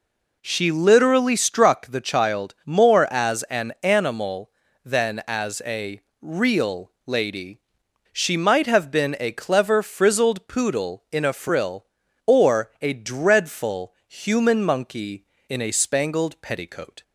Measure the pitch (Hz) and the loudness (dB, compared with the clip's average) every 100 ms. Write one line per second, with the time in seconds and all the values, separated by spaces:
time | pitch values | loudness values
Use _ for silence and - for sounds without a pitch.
0 | _ _ _ _ - - 175 156 180 233 | _ _ _ _ -8 -2 -2 2 6 6
1 | 254 262 254 240 - - 214 131 - 127 | 6 4 2 0 -2 4 4 4 -4 -8
2 | - 139 110 104 98 _ - 170 233 208 | -2 0 0 -2 -8 _ -2 4 6 6
3 | 151 127 117 113 - 123 113 - 185 208 | 4 0 -2 -2 -4 -6 -6 -4 0 0
4 | 165 113 101 95 107 _ _ _ 127 127 | 0 -4 -6 -8 -12 _ _ _ -4 -2
5 | 113 107 - 110 107 98 120 110 104 101 | -2 -6 -8 -6 -6 -8 -8 -8 -8 -12
6 | _ _ 151 165 247 202 107 90 - _ | _ _ -10 -2 0 0 -2 -6 -12 _
7 | - 123 107 98 92 107 _ _ _ _ | -4 -2 -2 -6 -14 -18 _ _ _ _
8 | _ - - 170 180 269 269 226 147 151 | _ -6 -2 0 2 2 2 0 2 -2
9 | 143 143 120 - - 185 202 214 202 - | -2 -4 -8 -8 0 0 2 -2 -2 2
10 | 196 208 233 196 - 254 240 123 90 92 | 2 4 0 0 -6 -4 -2 -2 -6 -10
11 | _ 156 147 131 - 156 98 95 _ _ | _ -2 -2 -4 -2 -2 -2 -8 _ _
12 | _ _ - 262 165 113 110 _ 147 131 | _ _ 2 6 6 4 -2 _ -6 -6
13 | 110 127 170 214 165 - 117 95 90 _ | -10 -2 2 2 0 -8 -6 -6 -10 _
14 | _ - - 226 233 226 190 131 123 120 | _ -10 -2 0 2 2 0 -2 -4 -8
15 | 104 98 _ _ _ 127 113 - - 139 | -8 -10 _ _ _ -6 -4 -4 -2 -2
16 | 151 160 160 - - 107 87 - 82 - | -2 -4 -4 -8 -10 -8 -8 -14 -16 -18
17 | _ | _